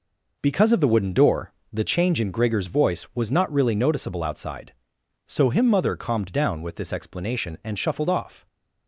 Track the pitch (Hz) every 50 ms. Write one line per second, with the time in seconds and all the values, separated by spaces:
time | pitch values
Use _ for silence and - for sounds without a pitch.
0 | _ _ _ _ _ _ _ _ - 143 139 - 208 220 226 185 151 120 110 113
1 | 98 98 90 117 143 127 85 73 - - _ _ _ _ - 107 104 - - 170
2 | 175 185 170 113 113 98 90 110 120 120 113 104 92 90 90 143 147 104 90 -
3 | - - _ 123 117 101 131 170 185 - 147 143 131 120 107 101 120 147 156 -
4 | - 110 87 87 82 78 78 - - 80 71 62 57 - _ _ _ _ _ _
5 | _ _ _ _ _ - - - 139 123 117 196 254 240 214 190 147 113 90 -
6 | - - 117 110 98 90 87 139 151 117 85 78 80 85 - - 95 - - 87
7 | - - - 92 90 107 127 113 - 85 80 - - 110 107 - - 160 147 -
8 | 151 160 185 131 101 - - - _ _ _ _ _ _ _ _ _